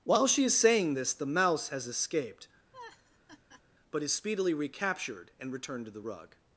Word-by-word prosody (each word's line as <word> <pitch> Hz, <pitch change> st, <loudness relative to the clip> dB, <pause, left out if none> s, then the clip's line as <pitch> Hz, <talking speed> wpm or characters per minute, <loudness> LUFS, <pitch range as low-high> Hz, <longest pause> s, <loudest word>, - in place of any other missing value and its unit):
While -, -, +4 dB
she 275 Hz, +1 st, +5 dB
is 250 Hz, -1 st, +4 dB
saying 225 Hz, -, +5 dB
this, 130 Hz, -1 st, -1 dB
the 145 Hz, +2 st, -7 dB
mouse 170 Hz, +1 st, +1 dB
has 135 Hz, -4 st, -7 dB
escaped, 120 Hz, 0 st, -4 dB, 1.4 s
but 155 Hz, -2 st, -4 dB
is 145 Hz, +1 st, +1 dB
speedily 190 Hz, +2 st, -1 dB
recaptured 155 Hz, +6 st, -5 dB
and 130 Hz, 0 st, -10 dB
returned 130 Hz, -3 st, -9 dB
to 110 Hz, -, -15 dB
the 105 Hz, 0 st, -15 dB
rug. 110 Hz, +1 st, -13 dB
150 Hz, 165 wpm, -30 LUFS, 130-195 Hz, 1.4 s, she